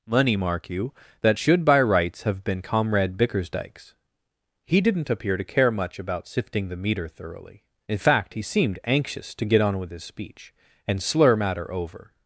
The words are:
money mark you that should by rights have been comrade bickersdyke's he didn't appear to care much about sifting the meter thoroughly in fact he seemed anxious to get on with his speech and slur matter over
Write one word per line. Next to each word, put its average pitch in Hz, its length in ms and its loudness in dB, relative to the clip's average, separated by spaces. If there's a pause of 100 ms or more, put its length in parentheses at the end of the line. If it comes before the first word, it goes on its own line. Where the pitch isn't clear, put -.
money 120 280 2
mark 87 340 -2
you 98 240 -6 (280)
that 110 160 4
should 165 300 2
by 143 160 6
rights 92 420 2
have 95 200 -2
been 92 180 -4
comrade 101 560 0
bickersdyke's - 760 -4 (720)
he 185 160 2
didn't 185 280 0
appear 101 280 -2
to 98 60 -6
care 127 280 2
much 98 260 -6
about 90 300 -6
sifting 101 420 -4
the 90 80 -8
meter 98 300 -2
thoroughly 87 560 -16 (260)
in 107 80 -2
fact 127 360 2
he 110 80 -6
seemed 107 420 -2
anxious - 520 -4
to - 100 -4
get 107 160 4
on 101 180 0
with 90 120 -8
his 85 120 -12
speech - 500 -16 (340)
and 98 140 -2
slur 143 340 4
matter 95 360 -4
over 87 420 -8 (120)